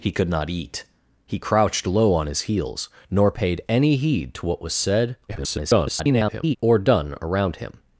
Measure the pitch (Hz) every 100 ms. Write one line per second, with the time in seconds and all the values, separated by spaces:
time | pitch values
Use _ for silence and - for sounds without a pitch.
0 | 101 - 87 82 76 87 71 - - _
1 | _ _ _ 110 - 110 104 - - 98
2 | 110 85 73 71 - 104 65 53 - -
3 | _ 95 101 - 92 87 - 117 147 139
4 | 156 113 65 - 87 85 80 - - 104
5 | 120 123 - - 71 - 76 110 76 -
6 | 143 123 107 110 160 123 113 113 98 104
7 | 73 69 82 95 98 - 53 - _